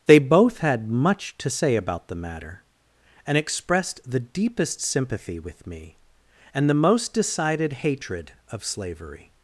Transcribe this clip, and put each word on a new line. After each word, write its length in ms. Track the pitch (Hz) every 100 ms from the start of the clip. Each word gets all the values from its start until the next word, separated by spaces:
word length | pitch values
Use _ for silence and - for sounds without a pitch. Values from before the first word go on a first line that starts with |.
| -
They 120 | 151
both 400 | 131 165 240 -
had 280 | 156 120 110
much 480 | 120 156 196 - -
to 120 | 139
say 280 | - 156
about 320 | 113 92 85 -
the 80 |
matter, 480 | 87 85 82 80 90 _ _ _ _ _ _ -
and 100 | 147
expressed 640 | 151 - - 180 180 -
the 160 | 123 127
deepest 600 | 120 - 226 233 165 -
sympathy 580 | - 143 127 107 - 85
with 280 | 85 - -
me, 320 | 82 80 _ _ _ _ _ -
and 160 | 135 147
the 60 |
most 380 | 147 156 233 -
decided 600 | 226 202 - 156 156 156
hatred 580 | 135 151 135 - 87 78 - _
of 140 | 107
slavery. 680 | - - 90 80 80 71 - _